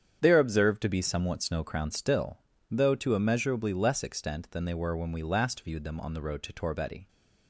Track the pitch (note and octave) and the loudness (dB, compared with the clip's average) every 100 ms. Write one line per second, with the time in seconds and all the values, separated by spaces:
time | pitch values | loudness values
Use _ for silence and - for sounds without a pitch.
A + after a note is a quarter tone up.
0 | _ _ D#3+ E3 C3 G#2 G#2 G#2 G#2+ F#2 | _ _ 6 8 6 6 4 4 0 0
1 | F2+ F2 F2+ D#2+ - E2 D#2 D#2+ D#2 - | 0 0 0 -2 -2 -2 -2 -4 -4 -4
2 | - C#3+ C2+ - _ _ _ A#2 C#3 C#3 | 0 0 -2 -10 _ _ _ 2 2 2
3 | C3+ G#2 G#2 A#2+ C#3 B2 G#2+ F#2 A2 C#3 | 2 2 2 2 0 -2 -2 0 0 0
4 | - - - D2+ - E2+ E2+ E2 E2+ E2 | -6 -8 -6 -6 -6 -4 -4 -2 -2 -2
5 | E2+ E2 D#2 G2 B2 - - D#2+ D2+ D#2+ | -4 -4 0 0 0 -4 -8 -8 -6 -6
6 | D2+ D#2+ D2+ D2 - - E2+ D#2 C#2 - | -6 -6 -6 -6 -10 -6 -6 -4 -6 -8
7 | - _ _ _ | -18 _ _ _